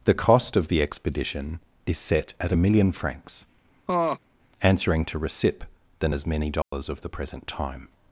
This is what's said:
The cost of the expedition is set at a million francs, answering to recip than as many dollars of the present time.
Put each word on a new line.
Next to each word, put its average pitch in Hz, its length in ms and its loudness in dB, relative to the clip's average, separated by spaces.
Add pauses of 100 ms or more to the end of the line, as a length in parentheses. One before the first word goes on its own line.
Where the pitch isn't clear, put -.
The 98 120 4
cost - 420 4
of 82 100 2
the 80 140 2
expedition 73 760 -4 (260)
is 87 140 0
set - 400 2
at 87 120 -2
a 90 40 2
million 95 400 4
francs, - 540 -8 (1160)
answering 82 420 2
to - 140 -8
recip - 420 0 (380)
than 76 160 0
as 71 120 -4
many 76 240 -2
dollars 71 400 -6
of 73 120 -8
the - 80 -12
present 69 400 -10
time. 65 400 -8 (240)